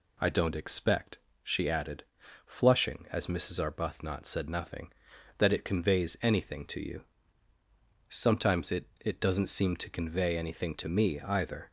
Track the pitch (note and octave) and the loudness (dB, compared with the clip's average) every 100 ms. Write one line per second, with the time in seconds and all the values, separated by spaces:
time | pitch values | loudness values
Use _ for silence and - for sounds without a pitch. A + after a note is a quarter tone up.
0 | _ _ F2+ F2 E2 - - - - F#2+ | _ _ 0 2 0 -2 -2 0 2 0
1 | - - _ _ - - E2+ D#2+ C#2+ D2 | -2 -20 _ _ -6 -2 0 0 -4 -10
2 | - _ - - - - B2 B2+ - - | -14 _ -20 -20 -20 4 6 6 2 -4
3 | - F2 - F2 - F2 D#2 D2+ E2 - | -6 -4 -2 0 0 0 -2 -2 -6 -4
4 | D#2 C#2+ - - D2+ E2+ - - - _ | -8 -6 -4 -4 -2 -6 -6 -12 -14 _
5 | _ - - - G2+ G2 - F#2 E2+ F#2+ | _ -20 -20 2 2 2 0 0 2 2
6 | E2+ - A#2 G2+ - C#2+ D2 - D2+ - | 2 0 2 0 -2 -10 -8 -8 -8 -10
7 | - _ _ _ _ _ _ _ _ _ | -16 _ _ _ _ _ _ _ _ _
8 | _ - A#2+ G#2+ G#2+ F2+ - F2+ - _ | _ 2 2 4 2 2 0 -4 -6 _
9 | A2 - G2 F#2+ F#2+ - F#2+ F2 - - | -6 -2 0 2 4 4 2 0 -6 -6
10 | E2 E2+ F2+ E2 E2 - E2+ D2+ E2 F#2 | -4 -2 0 0 -4 -6 -6 -6 -2 2
11 | G#2+ D2 F2+ G2 E2 D2+ - | 2 0 -2 -2 -2 -8 -12